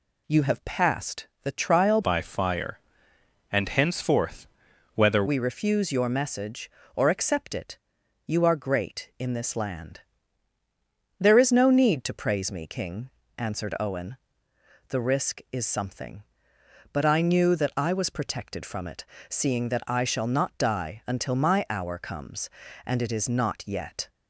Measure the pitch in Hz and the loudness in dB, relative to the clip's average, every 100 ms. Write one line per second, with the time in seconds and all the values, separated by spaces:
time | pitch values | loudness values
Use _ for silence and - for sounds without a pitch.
0 | _ _ _ 151 135 117 - - 175 107 | _ _ _ 2 4 -2 -2 0 2 2
1 | - - - _ 143 - - 170 202 220 | -8 -12 -16 _ -8 -6 2 4 6 4
2 | 135 85 - - 92 90 - - _ _ | 2 0 -2 -2 0 0 -4 -10 _ _
3 | _ _ _ _ _ 101 98 - 156 - | _ _ _ _ _ -2 2 2 2 0
4 | - 131 80 - - _ _ _ _ - | 2 2 2 -6 -20 _ _ _ _ 4
5 | 107 104 101 139 123 - 208 208 196 131 | 4 4 2 0 -2 -2 -2 0 0 -2
6 | 123 131 143 - 104 113 - _ - - | 0 -2 -4 -6 -8 -10 -16 _ -12 0
7 | 139 190 - 285 - 92 - - _ _ | 0 2 -2 -2 -2 -8 -8 -20 _ _
8 | _ _ - 165 170 160 135 131 95 - | _ _ -2 2 2 2 0 0 0 -10
9 | - _ 127 120 117 113 104 85 80 82 | -18 _ -4 -4 -4 -4 -4 -6 -12 -16
10 | _ _ _ _ _ _ _ _ _ _ | _ _ _ _ _ _ _ _ _ _
11 | _ _ 202 220 262 247 262 262 254 147 | _ _ 6 8 8 6 6 6 4 2
12 | - - 117 104 95 92 80 - 90 95 | -2 -4 -2 0 -2 -6 -8 -6 -6 -6
13 | 127 _ _ - 113 104 107 - 104 90 | -10 _ _ -8 -6 -4 -6 -4 -4 -4
14 | 90 127 _ _ _ _ _ _ _ 131 | -6 -12 _ _ _ _ _ _ _ -2
15 | 117 135 - - - 127 113 - 98 - | 0 0 -2 -10 -8 -6 -4 -4 -4 -8
16 | 58 98 - _ _ _ _ - - 143 | -14 -14 -20 _ _ _ _ -20 -6 0
17 | 151 156 170 180 175 170 147 - 151 190 | 4 4 4 4 4 2 0 0 -2 -2
18 | 180 - 143 127 - 85 - 98 87 - | -4 -4 -6 -6 -8 -12 -8 -8 -8 -10
19 | - - - - 143 123 120 120 - 123 | -18 -20 -12 -4 -2 0 -2 -4 -2 -2
20 | 123 - 117 135 180 _ 123 101 80 110 | -2 -2 -2 0 -2 _ -2 0 -4 -8
21 | - 123 - 127 156 190 - 104 90 87 | -6 -4 -2 0 2 2 0 -6 -6 -8
22 | - 80 67 - - - - - - 123 | -8 -10 -10 -12 -12 -14 -20 -14 -4 -2
23 | 117 110 113 120 113 - - 95 78 - | -2 -2 -2 0 0 -4 -6 -6 -6 -10
24 | - _ | -12 _